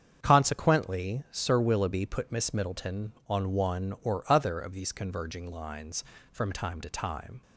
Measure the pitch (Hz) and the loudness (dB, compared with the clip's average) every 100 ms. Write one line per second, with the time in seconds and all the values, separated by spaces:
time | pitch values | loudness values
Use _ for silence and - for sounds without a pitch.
0 | _ _ - 143 135 - - 156 - 92 | _ _ 8 8 8 2 4 4 2 -4
1 | 92 123 - - - 123 117 107 95 92 | -2 -6 -6 -6 2 4 6 4 2 0
2 | 98 - - 117 - 107 90 95 95 95 | -2 -4 -4 -4 -2 -2 -4 -4 -6 -6
3 | 107 - - 101 95 98 95 90 95 98 | -8 -12 -2 -2 2 2 0 0 -4 -4
4 | 117 95 - 147 117 82 - 95 92 - | -2 -4 4 4 4 -4 -6 -8 -10 -6
5 | 98 87 82 85 87 82 78 76 78 - | -6 -6 -6 -8 -10 -8 -8 -10 -10 -12
6 | - - - - 104 - 90 82 85 - | -12 -20 -20 -6 -4 -2 -6 -6 -10 -6
7 | 92 76 - 123 _ | -6 -6 -10 -18 _